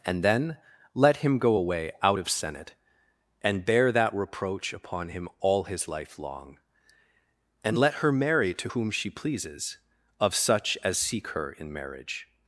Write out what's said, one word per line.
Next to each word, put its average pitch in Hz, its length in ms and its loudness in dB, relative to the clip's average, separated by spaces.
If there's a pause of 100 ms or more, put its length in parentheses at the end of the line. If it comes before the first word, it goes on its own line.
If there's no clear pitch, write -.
And 90 180 0
then 107 340 2 (360)
let 143 240 6
him 135 220 2
go 113 160 4
away 87 380 0 (100)
out 98 180 4
of 90 120 -4
senate, - 460 -6 (680)
and 101 240 0
bear 120 260 6
that 113 220 2
reproach 98 600 -4
upon 87 360 -8
him 90 200 -8 (100)
all 98 260 4
his 92 220 -6
life 78 320 -8
long; 69 400 -12 (1040)
and 160 140 0
let 143 180 4
her 147 180 2
marry 135 420 2
to - 140 -8
whom 110 240 -2
she 101 200 -6
pleases, 87 680 -8 (420)
of 101 140 2
such - 500 2
as 95 140 2
seek - 300 -4
her 73 240 -6
in 78 200 -12
marriage. 69 560 -10 (200)